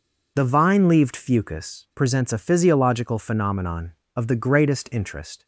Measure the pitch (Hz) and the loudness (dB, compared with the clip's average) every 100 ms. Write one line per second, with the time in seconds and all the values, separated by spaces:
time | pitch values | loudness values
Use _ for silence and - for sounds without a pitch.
0 | _ _ _ - 127 139 170 202 180 160 | _ _ _ -2 0 2 4 4 4 4
1 | 139 - - 120 - 80 - - _ - | 2 -2 -2 0 0 -10 -12 -18 _ -4
2 | 135 131 127 113 - 175 175 147 127 120 | 0 0 -2 -4 0 2 4 4 2 0
3 | 120 113 - 110 101 98 90 85 85 _ | -4 -6 -4 -2 -2 -2 -4 -6 -10 _
4 | _ - 113 120 127 143 147 139 - 120 | _ -8 -2 -2 2 2 2 -2 -4 -6
5 | 92 73 73 - | -6 -10 -16 -18